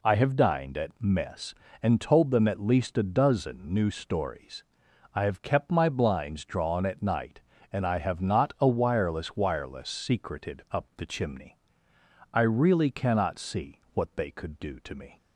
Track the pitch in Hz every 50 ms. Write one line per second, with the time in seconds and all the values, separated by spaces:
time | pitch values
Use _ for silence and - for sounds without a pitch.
0 | - 110 104 104 131 135 135 135 135 95 73 67 67 69 69 76 78 - _ _
1 | - 98 95 87 73 - - - - - - _ - - - - - 113 120 107
2 | - - 151 160 165 135 131 117 110 110 98 - 101 104 123 131 120 - _ 120
3 | 104 95 90 127 135 143 127 95 - 76 64 - - 76 90 107 107 104 - -
4 | - _ 92 82 73 65 57 - - _ - - _ _ _ _ _ _ _ _
5 | _ - _ 104 101 101 95 - - - 143 143 - - 175 165 165 165 135 127
6 | 123 110 95 82 73 76 78 76 - _ - 92 80 80 85 90 92 98 87 -
7 | 107 101 87 73 62 - _ - _ _ _ _ - _ - 98 95 87 87 87
8 | 78 95 90 85 95 95 101 117 139 - - _ 139 135 120 117 120 120 120 113
9 | 95 87 80 80 82 - - - 101 92 82 76 69 65 65 65 - - - -
10 | - - 127 104 - - - - - - 71 - - _ - 90 - _ _ -
11 | - - - - 90 76 69 65 - - _ _ _ _ _ _ _ _ _ _
12 | _ _ _ _ - _ - 120 117 113 110 117 151 185 185 165 156 143 - -
13 | - 123 113 107 98 82 78 - - - - 98 71 69 - _ _ _ _ -
14 | 82 - _ - 78 73 - - - 80 76 - - 76 65 - _ - - 69
15 | - - - _ _ _ _